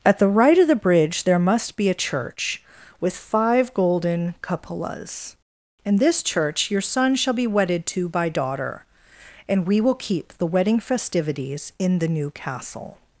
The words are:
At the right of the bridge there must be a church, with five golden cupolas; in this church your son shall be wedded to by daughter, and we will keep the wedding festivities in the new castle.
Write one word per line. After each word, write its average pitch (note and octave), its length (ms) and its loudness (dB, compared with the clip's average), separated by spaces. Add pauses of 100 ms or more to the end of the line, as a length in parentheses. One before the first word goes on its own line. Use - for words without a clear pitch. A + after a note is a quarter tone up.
At G3+ 140 4
the G3+ 100 4
right A3+ 300 6
of F4+ 100 6
the D4+ 80 4
bridge F3 500 2
there F3+ 120 4
must F#3 400 0
be G#3 100 0
a F#3 60 2
church, - 680 -6 (360)
with E3+ 160 -2
five A#3+ 600 0
golden F3 680 0
cupolas; - 920 -8 (500)
in G3+ 120 2
this D#4 260 2
church - 480 -2
your G3+ 100 0
son C4 340 0
shall B3+ 200 0
be B3 100 -2
wedded F#3+ 420 0
to F3+ 220 -4
by E3+ 180 -2
daughter, C3+ 580 -4 (640)
and F#3+ 200 0
we G#3 120 4
will B3 160 2
keep - 440 -4
the F3 80 0
wedding F#3 320 2
festivities D3 1000 -4
in F#3 220 2
the E3 80 0
new D3+ 240 -2
castle. - 680 -12 (180)